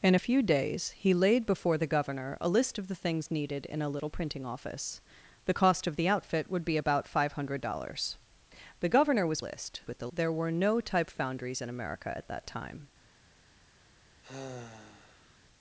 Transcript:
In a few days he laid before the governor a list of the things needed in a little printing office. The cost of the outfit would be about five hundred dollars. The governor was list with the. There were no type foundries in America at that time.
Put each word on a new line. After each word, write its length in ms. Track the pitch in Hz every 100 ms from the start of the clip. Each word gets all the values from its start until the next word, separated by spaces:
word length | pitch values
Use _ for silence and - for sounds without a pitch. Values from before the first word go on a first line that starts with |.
In 120 | 190
a 40 | 185
few 260 | - 262
days 520 | 208 143 - - - -
he 160 | 190
laid 320 | 180 190 247
before 320 | 220 185 180 156
the 100 | 156
governor 500 | 151 143 139 131 -
a 80 | 175
list 300 | 196 262 -
of 80 | 190
the 80 |
things 380 | 185 175 160 -
needed 320 | 160 143 143
in 180 | - 151
a 60 | 147
little 200 | 143 151
printing 360 | - 156 -
office. 560 | 127 123 - - - - _ - - -
The 80 | -
cost 360 | - 190 175 -
of 80 | 147
the 100 | 170
outfit 420 | 202 - 160 -
would 160 | 180
be 120 | 165 156
about 320 | 151 143 -
five 240 | 160 147
hundred 280 | - 139 139
dollars. 560 | 113 73 62 - - - _ - _ - - -
The 100 | 175
governor 380 | 240 294 240 170
was 140 | 156
list 420 | - - - - -
with 120 | 123
the. 100 | 123
There 220 | 165 165
were 180 | 160 165
no 300 | 165 196 233
type 300 | - 180 165
foundries 500 | - 135 131 127 131
in 80 | 120
America 420 | 123 92 - - -
at 100 | -
that 180 | - -
time. 420 | - - - 143 _ _ _ _ _ _ _ _ _ _ _ _ - - 135 135 127 117 110 104 98 - - _ _ 98 _